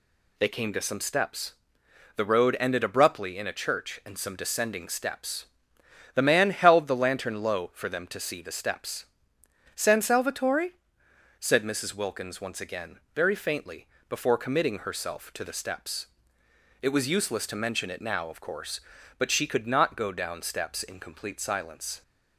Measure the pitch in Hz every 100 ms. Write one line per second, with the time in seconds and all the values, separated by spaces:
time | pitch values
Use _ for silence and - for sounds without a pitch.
0 | _ _ _ _ 104 - 110 98 - 104
1 | - 143 123 - - _ _ _ _ -
2 | - - 101 113 123 - 131 127 113 123
3 | 156 - 95 90 101 - - 117 - -
4 | - 98 101 92 - - 113 95 82 -
5 | 95 - - - - _ _ _ _ -
6 | - - 139 165 202 - 180 165 143 127
7 | 127 135 123 107 110 101 87 - 98 90
8 | 87 98 - 87 82 - 113 92 - -
9 | - _ _ _ _ _ _ - - 214
10 | 208 247 262 269 262 285 359 _ _ _
11 | _ _ _ _ - 123 107 107 101 98
12 | 101 - 92 85 92 90 95 90 82 -
13 | _ - 180 202 - 147 - 82 _ _
14 | _ - 127 117 - 143 156 101 101 -
15 | 90 - - - 92 - - 87 - -
16 | - _ _ _ _ _ _ _ 135 143
17 | 127 190 - 110 - 104 117 113 95 90
18 | 113 95 82 80 - 76 80 - - -
19 | - _ - - 151 127 110 135 160 -
20 | 104 92 87 85 - - 80 - 90 92
21 | - 78 104 92 - 98 82 76 - -
22 | _ _ _